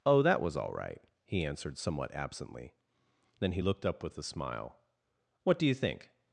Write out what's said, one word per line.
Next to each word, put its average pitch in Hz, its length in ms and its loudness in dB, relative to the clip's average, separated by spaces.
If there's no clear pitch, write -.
"Oh, 143 160 8
that 160 200 4
was 85 160 0
all 50 140 -2
right!" 50 280 -8
he 90 220 0
answered 71 320 -6
somewhat 71 340 -2
absently. 65 640 -10
Then 95 120 2
he 85 100 0
looked 95 260 0
up 90 160 0
with 82 160 -8
a 78 60 -10
smile. 60 540 -8
"What 175 160 4
do 160 80 2
you 131 80 4
think? - 360 -4